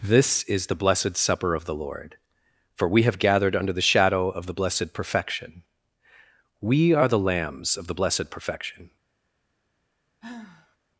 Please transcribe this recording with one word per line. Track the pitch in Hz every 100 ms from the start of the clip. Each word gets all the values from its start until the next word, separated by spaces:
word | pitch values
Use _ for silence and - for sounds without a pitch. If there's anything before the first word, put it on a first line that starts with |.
"This | 98 117 139 -
is | - 98
the | -
blessed | 82 95 92 101
supper | 90 - 90 92
of | 80
the | 80
Lord | 76 73 73 76 - _ _ _ _ _
for | - 90
we | 107
have | 117 92
gathered | 98 98 98
under | 92 95
the | 90
shadow | - 110 95 95 92
of | 90 87
the |
Blessed | 90 92 - 82
Perfection." | - 92 95 - - 80 87 _ _ _ _ _ _ _ _ _ _
"We | 104 143 165
are | 156 131
the | 113
lambs | 95 90 78 67 - -
of |
the | 87
Blessed | 85 90 - 85
Perfection. | - - 78 - - 87 _ _ _ _ _ _ _ _ _ _ _ _ _ 226 233 202 160 156 _ _